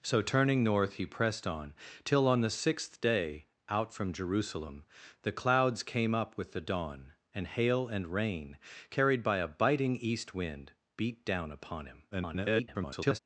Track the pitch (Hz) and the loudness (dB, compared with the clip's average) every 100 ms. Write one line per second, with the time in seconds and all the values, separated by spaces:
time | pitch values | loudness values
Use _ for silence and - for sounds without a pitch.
0 | - 117 101 135 135 135 113 104 98 - | 2 0 4 4 4 4 4 4 2 -2
1 | 90 - 113 104 98 80 73 - - - | -8 0 0 0 -4 -6 -8 -14 -20 -14
2 | - 143 131 127 113 - 160 156 - - | 2 4 6 6 2 2 0 0 -8 -2
3 | 117 113 80 73 - _ - 104 110 - | 2 2 0 -6 -14 _ -4 -2 -2 -2
4 | 98 85 90 101 104 82 78 71 - - | -4 -2 0 0 0 -4 -8 -10 -16 -20
5 | - - 107 - 123 131 131 113 - 120 | -20 -6 -6 -2 2 4 4 0 -4 0
6 | 113 113 107 - 92 95 82 92 80 69 | 2 0 -2 -6 -6 -6 -2 -2 -4 -8
7 | 67 - _ 101 87 - 117 127 123 104 | -16 -20 _ -8 -6 0 2 2 0 -4
8 | 85 92 110 85 71 69 - - - - | -2 -2 -2 -4 -8 -14 -18 -20 -6 2
9 | 135 127 110 95 85 78 113 143 131 127 | 4 4 2 2 0 2 4 4 0 0
10 | 113 113 - 92 87 71 69 _ _ - | -2 -2 -4 -4 -4 -6 -14 _ _ -4
11 | 113 117 - 92 80 73 - 82 71 - | -4 -2 -2 -2 -2 -10 -10 -10 -10 -16
12 | _ 95 87 87 101 110 117 101 78 - | _ -4 -2 -2 0 0 0 -6 -6 -2
13 | - 123 | -2 -2